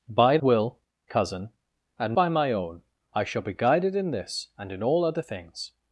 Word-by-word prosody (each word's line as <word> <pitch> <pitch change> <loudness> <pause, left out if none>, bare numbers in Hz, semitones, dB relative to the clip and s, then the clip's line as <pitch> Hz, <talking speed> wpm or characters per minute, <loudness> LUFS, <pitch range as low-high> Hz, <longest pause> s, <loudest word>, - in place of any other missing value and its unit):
By 120 +6 +6
will, 120 -1 +3 0.3
cousin, 95 +3 -2 0.5
and 110 +7 -1
by 180 -1 +5
my 150 -5 +1
own, 85 -2 -5 0.3
I - - 0
shall - - -4
be - - -7
guided 190 +3 +3
in 190 -4 -1
this - - -5
and 100 -1 -11
in 95 +3 -7
all 170 +7 +3
other 165 0 -1
things." 90 - -10
120 Hz, 185 wpm, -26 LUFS, 100-165 Hz, 0.5 s, By